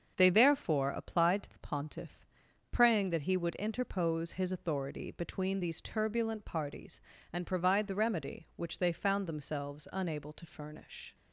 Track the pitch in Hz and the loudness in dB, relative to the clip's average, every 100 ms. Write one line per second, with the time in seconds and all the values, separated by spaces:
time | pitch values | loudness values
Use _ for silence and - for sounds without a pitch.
0 | _ - 185 185 262 285 - 147 135 - | _ 4 6 8 6 4 2 2 2 -2
1 | - 180 170 202 - - - 147 151 - | -2 2 4 2 -4 -16 -4 -4 -4 -8
2 | 156 - - _ _ _ _ - 240 220 | -10 -14 -20 _ _ _ _ 4 6 6
3 | 190 165 147 185 170 - 214 214 247 - | 2 0 2 2 0 -2 -4 -2 -4 0
4 | 170 165 170 - 180 185 - 143 135 139 | 0 0 -4 -2 -2 -2 -2 -2 -2 -6
5 | - - 170 - 185 196 175 160 - 220 | -8 -6 -6 -2 0 0 -2 -4 -4 -2
6 | 214 226 226 220 - 165 147 - - - | 0 0 -2 -4 -4 -4 -4 -6 -12 -16
7 | - - - 175 175 180 180 202 202 190 | -20 -20 -8 -6 -2 2 4 2 0 0
8 | 226 190 - - - - 170 - 175 170 | 0 0 -4 -10 -14 -8 -6 0 0 2
9 | 196 202 180 151 - 147 143 147 - 190 | 0 0 -2 -6 -4 -4 -4 -8 -6 -2
10 | 175 151 151 - 170 - 151 151 - - | -2 -2 -6 -12 -14 -10 -10 -10 -14 -14
11 | - _ _ | -14 _ _